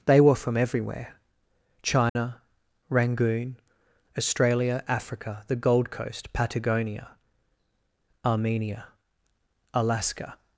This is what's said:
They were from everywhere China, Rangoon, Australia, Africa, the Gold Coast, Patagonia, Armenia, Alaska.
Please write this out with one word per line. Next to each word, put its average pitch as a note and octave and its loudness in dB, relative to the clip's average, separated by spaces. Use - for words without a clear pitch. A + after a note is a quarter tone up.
They C#3 8
were C#3+ 8
from A#2 -4
everywhere A#2+ -4
China, A#2+ 0
Rangoon, A#2+ 0
Australia, B2 0
Africa, A2 -6
the B2+ -2
Gold B2 2
Coast, - -10
Patagonia, A2+ -2
Armenia, A2 -2
Alaska. - -2